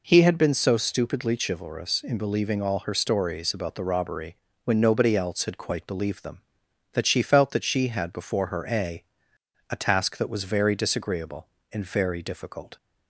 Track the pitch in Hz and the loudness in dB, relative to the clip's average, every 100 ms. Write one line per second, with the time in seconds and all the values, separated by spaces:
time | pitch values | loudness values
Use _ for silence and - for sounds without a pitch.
0 | - 170 170 165 156 139 - 113 - - | 8 8 8 6 2 4 2 2 0 0
1 | 120 127 117 120 - 87 85 78 85 - | 0 0 -2 -2 -2 -4 -6 -10 -6 -6
2 | 277 113 104 104 104 104 98 98 - 101 | -4 -4 -2 -2 0 0 0 -2 -2 -4
3 | - 107 87 82 82 90 85 - 92 90 | 0 0 0 -4 -6 -4 -6 -4 -2 -2
4 | 85 82 80 - _ _ - 110 113 110 | -2 -6 -8 -14 _ _ 0 4 4 4
5 | 120 104 90 - - 92 - 87 - 95 | 2 2 -2 -4 -6 -6 -8 -8 -6 -4
6 | 101 95 76 85 _ _ _ _ _ - | -4 -4 -10 -14 _ _ _ _ _ -4
7 | - 127 - 143 139 117 - 135 127 107 | 0 0 6 4 6 0 -2 0 0 -2
8 | 87 90 - 101 92 90 92 113 87 85 | -4 -6 -4 -2 -2 -4 -2 -2 -2 -8
9 | _ _ _ _ _ _ _ - - 95 | _ _ _ _ _ _ _ -4 2 2
10 | - - 117 104 95 104 104 101 104 - | 0 -4 -4 -4 -2 2 2 2 0 -2
11 | - 90 78 73 - _ _ 107 92 107 | -4 -4 -6 -10 -14 _ _ -8 -4 0
12 | 92 87 85 85 80 - - - _ _ | 0 -2 -6 -10 -10 -12 -14 -20 _ _